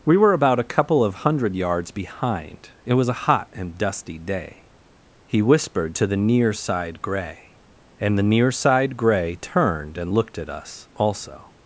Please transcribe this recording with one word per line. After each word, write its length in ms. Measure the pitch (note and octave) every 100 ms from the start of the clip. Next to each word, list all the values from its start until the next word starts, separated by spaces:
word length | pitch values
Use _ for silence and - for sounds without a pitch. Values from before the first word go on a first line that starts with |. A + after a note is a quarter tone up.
We 140 | - F#3
were 160 | G#3+
about 240 | F3 C#3 B2
a 140 | A#2
couple 320 | - D3+ D#3
of 120 | G#2+
hundred 400 | F#2+ D3 D3+ A2+
yards 360 | F#2 F2+ F2 F2
behind; 800 | - F2+ - B2 F#2+ D#2 E2+ - - -
it 80 |
was 160 | B2 B2
a 180 | A#2 -
hot 220 | B2+ -
and 240 | - F2+ F2
dusty 420 | G2+ - - D#2+
day. 520 | E2+ F#2+ D#2+ - - - _ _ _ _ _
He 160 | A2
whispered 560 | G#2+ D#3 - G2 D#2+ E2
to 100 | G2
the 100 | G2
near 380 | G#2+ B2 A#2
side 480 | G2+ - F2+ E2+ E2
grey, 380 | - G2 E2+ D#2+ - _ _ - _ -
and 160 | G#2 G2+
the 140 | G#2
near 220 | A2 B2+
side 440 | - C#3+ C3 C3+ A#2+
grey 380 | A2+ G2+ E2+
turned 640 | F2 - F#3 C3+ D#2+ D2 E2
and 160 | F2
looked 240 | G#2+ A2+ -
at 140 | D2
us 380 | D2 - - - -
also. 500 | G#2+ G2 - - - -